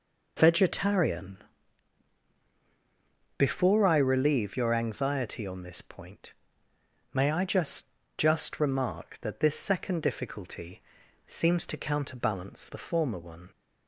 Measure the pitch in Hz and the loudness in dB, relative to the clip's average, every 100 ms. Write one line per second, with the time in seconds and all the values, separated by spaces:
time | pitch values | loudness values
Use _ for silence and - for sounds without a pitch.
0 | _ _ _ - 165 165 185 - 202 202 | _ _ _ 4 4 6 2 2 0 2
1 | 127 82 90 95 - _ _ _ _ _ | 2 0 -8 -14 -20 _ _ _ _ _
2 | _ _ _ _ _ _ _ _ _ _ | _ _ _ _ _ _ _ _ _ _
3 | _ _ _ _ 135 - 180 214 196 156 | _ _ _ _ 0 2 4 4 4 4
4 | 131 131 143 139 104 - 117 117 113 110 | 4 4 4 2 0 -2 0 2 0 -2
5 | 139 143 120 - 98 92 90 - - - | -2 0 -4 -4 -6 -6 -8 -12 -14 -14
6 | 87 101 - _ _ _ _ _ _ _ | -14 -16 -20 _ _ _ _ _ _ _
7 | _ 131 139 160 190 190 156 - - _ | _ 0 2 2 0 0 0 -6 -10 _
8 | _ - 151 160 - - 143 135 120 82 | _ 0 2 2 -2 0 0 2 -2 -4
9 | - - 110 - 156 - - 185 - 175 | -12 -8 -8 0 0 2 -2 -2 0 0
10 | 147 - 120 - 90 - 85 90 _ _ | 0 -2 -8 -8 -10 -10 -10 -14 _ _
11 | _ _ _ - 165 175 - 147 - 147 | _ _ _ 0 2 2 -2 -6 -2 -2
12 | 143 123 113 98 92 - - - - 165 | -2 -2 -2 -2 -6 -6 -6 -8 -2 0
13 | 147 95 85 82 90 _ _ _ | 0 -2 -8 -14 -16 _ _ _